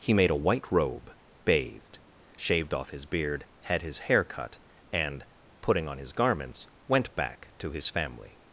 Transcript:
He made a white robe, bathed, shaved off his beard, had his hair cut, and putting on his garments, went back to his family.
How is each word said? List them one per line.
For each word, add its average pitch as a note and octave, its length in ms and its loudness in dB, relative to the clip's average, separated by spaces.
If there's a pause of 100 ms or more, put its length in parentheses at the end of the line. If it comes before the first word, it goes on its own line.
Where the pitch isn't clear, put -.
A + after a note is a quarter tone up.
He A2+ 120 4
made F#2 160 8
a D#2 40 4
white F2 360 2
robe, C#2 420 0 (320)
bathed, C2 540 0 (360)
shaved E2 380 0
off C2+ 160 -4
his C#2 160 -12
beard, D2 400 -4 (160)
had E2+ 220 -2
his D#2 160 -10
hair A2+ 240 2
cut, - 340 -8 (340)
and D2 320 -4 (380)
putting F2 260 2
on C#2 120 -8
his C2+ 120 -12
garments, D#2+ 540 0 (220)
went C3 280 2
back - 440 -6
to D#2+ 100 -6
his C#2+ 180 -2
family. A#1+ 540 -6 (140)